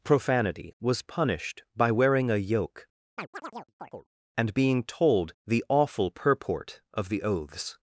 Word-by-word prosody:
Profanity 130 - +1
was 125 0 0
punished - - -3 0.2
by 120 -1 +4
wearing 130 +1 +4
a 105 - +2
yoke, 105 +2 -3 1.5
and 115 -2 0
being 130 -2 +3
told 95 - +2
the 115 +1 +1
awful 140 -9 +2
purport - - -1
of 105 -2 -4
the 105 -2 -2
oaths. 95 -8 -4
115 Hz, 120 wpm, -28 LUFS, 105-130 Hz, 1.5 s, by